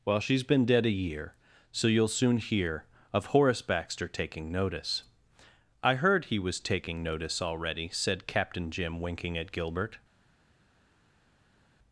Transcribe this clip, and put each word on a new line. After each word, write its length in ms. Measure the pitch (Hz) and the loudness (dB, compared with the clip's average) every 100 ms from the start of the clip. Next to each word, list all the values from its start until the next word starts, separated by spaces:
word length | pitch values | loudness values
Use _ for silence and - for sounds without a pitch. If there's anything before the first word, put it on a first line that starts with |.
Well, 160 | - 104 | 2 0
she's 260 | - 135 | 2 0
been 220 | 127 143 | 4 4
dead 220 | 120 120 113 | 6 4 4
a 40 | |
year, 440 | 98 90 76 80 _ _ _ _ | 0 -4 -6 -10 _ _ _ _
so 160 | - 113 | 0 4
you'll 220 | 110 110 | 6 4
soon 280 | - 123 120 | 4 2 2
hear 480 | - 107 87 78 - _ _ | 2 0 0 -4 -10 _ _
of 140 | 101 - | -4 4
Horace 340 | 143 139 110 | 6 6 2
Baxter 480 | - 87 - - 87 | -2 -2 -2 -8 -6
taking 420 | - 80 - 80 | -4 -6 -6 -4
notice." 520 | 90 95 82 - - - _ _ _ - _ _ _ | -2 -2 -4 -4 -6 -6 _ _ _ -20 _ _ _
"I 120 | 127 | 0
heard 300 | 131 180 190 | 2 2 2
he 140 | - 107 | 0 -2
was 200 | 90 - | -2 -4
taking 440 | - 95 87 82 | -2 -2 -2 -6
notice 380 | 82 80 80 - | -4 -4 -4 -4
already," 480 | 87 82 82 80 82 | -4 -4 -4 -6 -6
said 380 | - - 92 - | -4 -2 -2 -2
Captain 440 | 104 92 90 85 | -2 -2 -4 -6
Jim, 300 | 87 85 82 | -4 -4 -4
winking 360 | 87 85 87 85 | -4 -4 -6 -6
at 140 | 80 | -6
Gilbert. 480 | - 82 82 110 - _ _ _ _ _ _ _ _ _ _ _ _ _ _ _ _ _ _ _ | -6 -4 -4 -6 -8 _ _ _ _ _ _ _ _ _ _ _ _ _ _ _ _ _ _ _